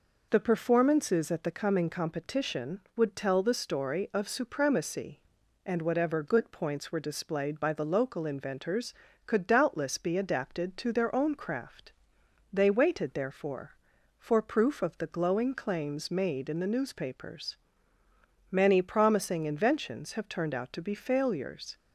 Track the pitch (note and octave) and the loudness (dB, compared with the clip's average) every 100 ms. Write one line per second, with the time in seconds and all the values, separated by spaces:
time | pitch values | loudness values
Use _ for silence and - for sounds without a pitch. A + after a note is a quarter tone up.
0 | _ _ _ G#3+ G#3 A3 - A#3+ C4 D4+ | _ _ _ 0 2 0 4 4 6 4
1 | - F3 D#3 E3 F3 - G#3 F#3+ E3+ - | 4 0 0 -2 -4 -2 0 2 0 -2
2 | E3 E3 - C4+ C#4 C#3+ B2 G3 _ - | -4 -4 -4 -4 -4 -6 -6 -8 _ 0
3 | A3+ - G#3 F#3 G3+ A#3+ - D3+ C3+ D#3+ | 0 2 2 2 2 -2 -2 -2 -2 -2
4 | G3 G3+ G#3 - A#3+ - D4 A3 - - | -2 -4 -6 -8 -8 0 2 2 0 -8
5 | - D3 _ _ _ _ - F3+ D#3+ E3 | -10 -16 _ _ _ _ -6 -2 0 0
6 | E3+ D#3+ D3 A#3 - - D#3 C#3+ - E3 | 0 -2 2 2 2 -6 -4 -4 -4 -6
7 | D3+ - - D3+ C#3+ D3+ D3+ D#3 D3+ F#3+ | -4 -8 -4 -2 -2 -2 -2 0 0 2
8 | B3+ F3 D#3 C#3 C3+ C3+ - G#3 B3 - | 0 -2 -4 -4 -6 -8 -4 -4 -6 -16
9 | - _ - G#3+ E3+ A#3 D4 - C#3 - | -20 _ -2 -2 4 4 4 0 -4 -4
10 | F3 F3 F#3+ C#3+ C3 - F3+ - A#3+ A3+ | -2 -2 0 -2 -2 -4 -6 -4 -2 0
11 | A#3 B3+ D4+ D4 - C#3 - - - _ | 0 2 0 -2 -6 -6 -8 -20 -20 _
12 | _ _ _ _ _ G3 G3+ G3+ D#4+ - | _ _ _ _ _ 2 4 4 2 0
13 | D3 C#3+ C3+ - D3+ C3 - _ _ _ | -4 -4 -6 -6 -8 -8 -12 _ _ _
14 | _ _ - A3+ - A3 A#3+ - E3+ _ | _ _ 0 0 2 2 2 2 -6 _
15 | D#3+ E3+ F3 G3+ B3 C4 - E3+ D3 D3 | -8 -2 0 2 0 -4 -4 -4 -4 -6
16 | - F3 F#3+ C3+ C3+ D#3+ F#3 A#3+ C4+ - | -4 -2 -2 -2 -4 -4 -2 -2 -4 -6
17 | C3+ - - - - - _ _ _ _ | -8 -8 -14 -12 -14 -14 _ _ _ _
18 | _ _ _ _ _ F#3 G3 F#3 F#3 G#3+ | _ _ _ _ _ 4 6 6 4 4
19 | G#3+ G#3 - E3+ D#3 D3 A3 D4+ - A#2 | 4 4 0 -2 -2 2 2 2 -4 -10
20 | D3 - G#3 - D#3+ C3 B2+ - E3+ G#3 | -8 -10 -8 -4 -2 -2 -6 -8 -6 -6
21 | - C4 C4+ E3 - - - - _ | -2 0 0 -2 -6 -10 -14 -16 _